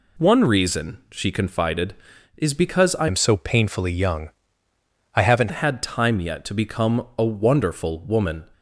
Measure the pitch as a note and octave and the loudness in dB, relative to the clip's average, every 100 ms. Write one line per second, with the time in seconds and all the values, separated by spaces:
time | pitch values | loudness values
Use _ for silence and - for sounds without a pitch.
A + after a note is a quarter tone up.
0 | _ - E3 B3 F3 G2 F2+ E2+ D#2+ - | _ 0 4 4 4 4 2 -2 -8 -12
1 | _ - G2+ F2+ F#2 - E2 E2 F#2 - | _ -6 -4 -2 -2 -2 -2 -2 -4 -8
2 | - - _ - D#3 C#3+ F3 F3+ F#3 - | -20 -20 _ -4 -4 0 0 2 2 2
3 | D#3+ F#2 - G#2 - A#2+ G#2 - F#2 F2 | -2 0 2 0 2 0 0 -2 -4 0
4 | F#2 D#2+ D#2 _ _ _ _ _ _ _ | -2 -2 -8 _ _ _ _ _ _ _
5 | _ - G2+ A#2+ A2 - D3+ B2+ - - | _ 0 4 4 2 -2 -4 -4 -8 -2
6 | A#2 G#2+ E2+ D2+ - G2+ G#2+ - A2+ A#2 | 0 0 -4 -8 -6 -4 -4 0 0 0
7 | - - A2+ G#2 A2+ C#3+ F#2+ - E2+ D#2+ | -4 -2 -2 2 2 2 0 -2 -6 -6
8 | F#2+ A2 F#2+ D#2+ - _ | -2 0 0 -4 -12 _